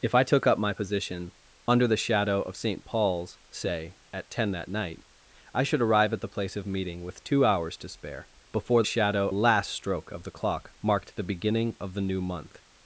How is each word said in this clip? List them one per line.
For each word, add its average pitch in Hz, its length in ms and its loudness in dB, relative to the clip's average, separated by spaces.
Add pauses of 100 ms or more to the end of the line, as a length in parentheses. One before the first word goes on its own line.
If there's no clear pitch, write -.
If - 140 0
I 127 80 6
took 135 240 4
up 120 100 4
my 101 160 0
position 92 640 -4 (340)
"under 123 180 6
the 110 120 4
shadow 104 460 2
of 95 120 -8
Saint 101 300 -6
Paul's," 92 520 -2 (120)
say, 90 480 -6 (160)
at 95 160 -10
ten 107 220 -2
that 85 180 -6
night, 95 340 -6 (500)
I 120 80 2
should 139 200 2
arrive 107 320 6
at 98 80 -6
the 110 60 -8
place 98 280 -4
of 95 100 -6
meeting 90 380 -4
with 90 180 -10
two 139 220 4
hours 87 320 2
to 90 140 -14
spare, 71 400 -12 (240)
before 117 320 4
shadow 101 460 2
last 104 400 2
stroke - 400 -6
of 92 140 -10
the 95 60 -8
clock - 420 -4 (100)
marked 104 340 0
the 107 60 -4
beginning 107 580 -2
of 92 140 -8
the 101 80 -2
new 95 180 -2
month. 90 400 -8 (240)